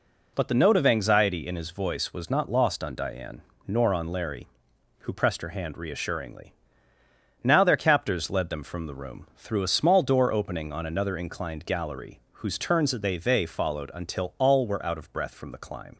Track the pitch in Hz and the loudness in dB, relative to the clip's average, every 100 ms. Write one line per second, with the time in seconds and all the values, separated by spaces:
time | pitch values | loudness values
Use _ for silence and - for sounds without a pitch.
0 | _ _ _ - 131 123 185 208 135 113 | _ _ _ -4 2 4 6 6 4 4
1 | 98 104 101 87 73 90 80 - 92 73 | 4 4 4 0 -4 -6 -6 -4 -2 -2
2 | - 87 85 139 - 120 113 - 78 65 | -4 -6 -2 -2 0 2 2 0 -6 -4
3 | 67 60 57 53 - _ - 110 117 90 | -6 -6 -10 -12 -18 _ -4 2 2 2
4 | 82 90 80 65 - _ _ _ _ _ | 0 -2 -2 -6 -12 _ _ _ _ _
5 | - 98 120 - 82 92 85 73 82 71 | -10 0 0 0 -6 -4 -6 -6 -8 -6
6 | - 82 65 50 50 _ _ _ _ _ | -4 -4 -6 -14 -20 _ _ _ _ _
7 | _ _ _ _ 120 156 185 147 160 147 | _ _ _ _ 4 6 6 4 6 4
8 | - 90 - 95 87 78 78 90 80 67 | 2 -2 0 0 0 -4 -6 -6 -6 -8
9 | 67 55 85 _ - 107 92 - 160 190 | -10 -12 -16 _ -2 0 2 2 4 4
10 | 135 131 123 107 101 85 76 78 80 85 | 4 2 2 0 -2 -4 -4 -6 -4 -2
11 | 101 87 87 - 87 80 - 87 78 67 | -2 -2 -6 -6 -6 -6 -4 -4 -2 -6
12 | 53 - _ - 104 - - 170 147 117 | -12 -16 _ -8 -6 -4 0 2 2 0
13 | 101 90 120 123 82 - 82 73 69 85 | -2 0 0 0 0 0 0 0 -6 -8
14 | 87 - 90 _ 131 139 117 98 85 80 | -6 -4 -4 _ 4 4 2 -2 -2 -4
15 | - 78 71 - 73 62 - 60 50 | -6 -6 -6 -8 -12 -12 -10 -12 -12